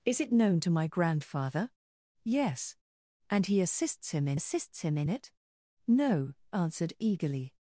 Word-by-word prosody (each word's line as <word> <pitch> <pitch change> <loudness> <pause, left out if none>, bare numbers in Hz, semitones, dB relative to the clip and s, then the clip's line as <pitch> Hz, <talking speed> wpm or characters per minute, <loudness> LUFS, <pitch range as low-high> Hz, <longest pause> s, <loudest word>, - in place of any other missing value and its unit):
Is 245 0 +2
it 300 -5 -1
known 215 -7 +6
to 175 - +2
my 160 -1 +2
grandfather?' 155 - -1 0.5
'Yes.' 240 - -1 0.5
'And 200 -2 +3
he 200 -1 +4
assists 300 - 0
him 145 -3 0
in 140 +1 0
assists 265 - -3
him 155 -5 0
in 150 0 0
it?' 235 +10 -4 0.6
'No,' 230 - +4 0.2
answered 170 -4 -1
eagerly. 150 -11 -1
175 Hz, 150 wpm, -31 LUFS, 150-230 Hz, 0.6 s, known